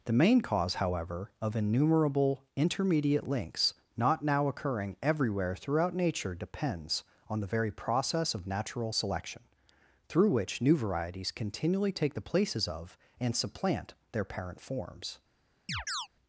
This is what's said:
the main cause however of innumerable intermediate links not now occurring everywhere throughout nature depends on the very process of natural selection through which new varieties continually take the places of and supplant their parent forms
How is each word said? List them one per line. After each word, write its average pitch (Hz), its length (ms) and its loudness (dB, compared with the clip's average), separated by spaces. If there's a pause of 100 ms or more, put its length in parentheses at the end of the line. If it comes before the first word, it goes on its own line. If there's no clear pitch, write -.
the 113 80 2
main 139 280 8
cause 92 340 0
however 87 560 -2 (100)
of 107 140 -2
innumerable 139 880 2 (120)
intermediate 151 720 2
links 117 480 -2 (200)
not 135 280 2
now 143 240 2
occurring 107 560 -2
everywhere 107 520 2
throughout 160 380 0
nature 170 400 0
depends 85 720 -6 (240)
on 107 120 -2
the 104 80 -2
very 113 240 0
process 135 640 -2
of 92 140 -6
natural 110 460 -2
selection - 520 -4 (640)
through 190 240 4
which 113 300 0
new 143 160 6
varieties 92 540 -2
continually 185 600 -2
take 151 220 -2
the - 80 -4
places 180 460 -2
of 82 300 -8 (220)
and 120 160 0
supplant - 580 -2 (200)
their 104 120 0
parent 90 360 -8
forms - 580 -8 (1080)